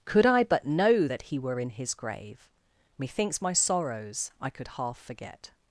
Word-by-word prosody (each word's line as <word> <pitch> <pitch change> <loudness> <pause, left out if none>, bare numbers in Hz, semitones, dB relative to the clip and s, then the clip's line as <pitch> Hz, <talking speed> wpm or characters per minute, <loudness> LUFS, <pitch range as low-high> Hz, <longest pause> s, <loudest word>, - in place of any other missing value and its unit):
Could 215 +2 +5
I 250 -1 +7
but 235 - +1
know 190 +8 +4
that 130 -3 -5
he 145 - -5
were 130 -1 -4
in 125 0 -5
his 125 +2 -4
grave, 105 -2 -11 0.5
Methinks 200 +12 -3
my 185 -1 -2
sorrows 130 - +1
I 135 0 -5
could 125 -1 -13
half 125 -2 -7
forget." - - -15
135 Hz, 180 wpm, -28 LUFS, 125-185 Hz, 0.5 s, I